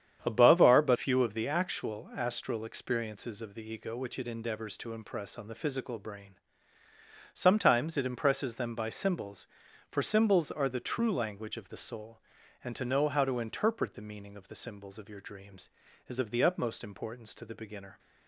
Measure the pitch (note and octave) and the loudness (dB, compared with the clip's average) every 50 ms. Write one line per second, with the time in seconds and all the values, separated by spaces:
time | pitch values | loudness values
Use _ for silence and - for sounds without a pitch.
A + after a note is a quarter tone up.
0 | _ _ _ _ - - A2 A2 A#2+ B2+ E3+ E3+ E3+ B2 B2 C#3+ D3+ C3 B2 - | _ _ _ _ -4 -2 6 10 10 10 10 10 10 8 8 8 6 4 2 2
1 | - C#3 B2+ B2+ B2+ G#2+ G#2 A2 A2 C3+ D3 E3+ F3+ F3+ - - - A2+ G#2+ G#2+ | 2 0 2 2 2 0 0 -4 -4 -2 -2 -2 -2 -2 -6 -6 -4 -6 -6 -6
2 | C3+ G#3 B3 E3+ B2 A#2+ - - - - B2 A2 A2 A2+ - - - - B2 A#2 | -10 -10 -6 -4 -4 -2 -2 -4 -4 -4 -4 -4 -4 -4 -6 -6 -2 0 -2 -2
3 | A#2 A2 G#2+ - - A#2+ G#2 A2 A2+ G#2 G2+ A#2 A2 A2 A2+ G#2+ - A2+ A2+ B2 | -2 -4 -6 -6 -6 -6 -6 -6 -8 -8 -10 -12 -8 -8 -10 -6 -6 -6 -6 -4
4 | C3 B2 - - A#2+ A#2+ A2+ A2+ A2+ A#2 A2 G#2+ A2+ G#2 - - - A#2+ A2+ A2 | -6 -6 -4 -6 -4 -4 -6 -4 -4 -4 -4 -4 -4 -6 -6 -6 -6 -8 -8 -8
5 | G#2+ - - A2+ G2+ - - - G#2 G#2+ A2 - - D3 B2+ C3 A#2+ - A#2+ G#2 | -10 -8 -8 -6 -6 -6 -8 -8 -8 -10 -8 -4 -2 -2 -2 -2 -4 -4 -8 -8
6 | G2 G#2+ G#2 G2+ G2+ G2+ F#2+ _ _ _ _ _ _ _ _ _ _ - - - | -8 -10 -12 -12 -16 -20 -20 _ _ _ _ _ _ _ _ _ _ -20 -20 -20
7 | - - - - - - _ - - F#3 G3+ G#3+ - D#3+ B2 A#2+ C#3 E3 D#3+ D3+ | -20 -20 -20 -20 -20 -10 _ 4 4 6 6 8 6 6 6 6 2 0 -2 0
8 | B2 B2+ B2 - - C#3+ C3+ - C#3+ B2 A2 - B2 A#2+ A#2 A2 A2 A2+ - - | 0 -2 -4 2 2 2 2 2 -2 -4 -2 -4 -4 -4 -4 -4 -4 -4 -4 -2
9 | - G3 F3+ B2+ G#2 G2+ G2+ - - _ _ - - - - - - _ - D3 | 0 0 0 -2 -4 -8 -6 -8 -10 _ _ -20 -20 -20 -20 -20 -20 _ -2 0
10 | C3 - - G#3+ A3+ G#3 G3+ F3+ D3+ - - D#3 C#3 C3+ A#2+ B2 - - - - | 2 4 4 4 6 6 4 4 4 2 -2 0 -2 0 0 -2 -4 -2 0 0
11 | A#3 A#3 F#3 C3+ A2 G#2+ G2+ G2 A2 G#2+ - A2+ G2 - A2+ G#2 - - A#2 G#2+ | 2 2 2 0 -2 -2 -4 -8 -8 -8 -8 -10 -10 -8 -4 -4 -2 -2 -4 -6
12 | G#2+ A2+ A#2 _ _ _ _ - - - - _ - B2 A2 - B2+ A#2+ C3 C#3 | -10 -12 -16 _ _ _ _ -20 -20 -20 -20 _ -10 -8 -6 -4 -2 0 2 2
13 | D3 D3 C3 D3 C3+ C3 B2+ B2 A#2 A2+ - - - A3+ A3 - C3 G#2+ - - | 2 2 2 2 2 2 0 -2 -2 -4 -4 0 0 0 2 0 -4 -4 -4 -12
14 | G#2+ G#2 G#2+ G#2 G2+ G2+ G2+ G2+ G2 - G#2+ - - A#2 G#2 G2+ G2+ G2 G2 G#2+ | -10 -10 -10 -10 -12 -12 -14 -16 -14 -10 -8 -6 -6 -6 -8 -10 -12 -12 -12 -12
15 | G2+ G#2+ G#2 G2 - - G#2 G2 G2 G2+ G2+ F#2+ - - _ _ _ - - _ | -12 -12 -14 -14 -12 -12 -14 -14 -14 -16 -14 -14 -16 -16 _ _ _ -20 -20 _
16 | _ - B2+ A#2+ B2 G#2 A#2 A#2+ C3 E3+ F#3 - C3 A#2 - - - G#2 G2 - | _ -4 -2 -2 -2 0 2 2 2 2 2 2 -2 -2 -2 -2 -4 -6 -8 -8
17 | - A2 A#2 B2+ A#2 - - - A#2 G#2 A2+ - A2+ G2+ G#2 G2+ G2 F#2+ F#2+ _ | -8 -8 -8 -8 -8 -8 -8 -8 -8 -12 -10 -10 -10 -10 -10 -12 -12 -14 -18 _
18 | _ _ _ _ _ | _ _ _ _ _